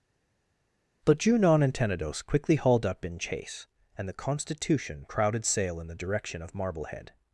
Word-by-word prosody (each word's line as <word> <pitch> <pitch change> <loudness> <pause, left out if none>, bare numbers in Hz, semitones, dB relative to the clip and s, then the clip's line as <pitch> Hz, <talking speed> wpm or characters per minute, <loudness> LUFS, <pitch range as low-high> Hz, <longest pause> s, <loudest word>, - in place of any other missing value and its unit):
But 150 -1 +6
Junon 185 -9 +6
and 135 -1 +2
Tenedos 90 - -2
quickly 145 +3 +2
hauled 125 -5 +4
up 95 -1 -4
in 85 -1 -8
chase, - - -7 0.3
and 95 - -7
the 90 - -8
Constitution 145 - -3
crowded 110 +1 0
sail 90 -6 +1
in 85 - -12
the 85 - -12
direction 90 0 -5
of 80 - -14
Marblehead. 95 -4 -7
105 Hz, 155 wpm, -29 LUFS, 90-145 Hz, 0.3 s, But